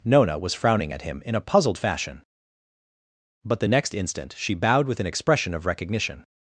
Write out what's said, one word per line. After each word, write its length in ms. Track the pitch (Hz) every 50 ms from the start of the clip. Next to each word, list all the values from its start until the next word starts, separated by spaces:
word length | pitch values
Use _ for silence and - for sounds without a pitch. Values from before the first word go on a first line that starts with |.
| -
Nona 360 | 113 131 143 120 87 76
was 160 | 76 90 87 -
frowning 400 | - - 117 113 101 80 76
at 100 | 71 -
him 220 | - - 67 71 -
in 80 | 117 113
a 80 | 104
puzzled 360 | - - - 202 160 120 90
fashion. 440 | - - 107 85 - - - 69 69 _ _ _ _ _ _ _ _ _ _ _ _ _ _ _ _ _ _ _ _ _ _ _ _ _
But 160 | 107 117 110
the 80 | 107
next 300 | 107 120 139 - - -
instant 400 | 101 92 87 - - 69 - -
she 180 | - - - 101
bowed 320 | 87 98 110 123 139 147
with 120 | 135 120 -
an 80 | 98
expression 480 | 87 - - - - 156 131 - 95 85
of 100 | 80 82
recognition. 600 | 92 87 - 90 85 110 107 - - 71 69 - _ _ _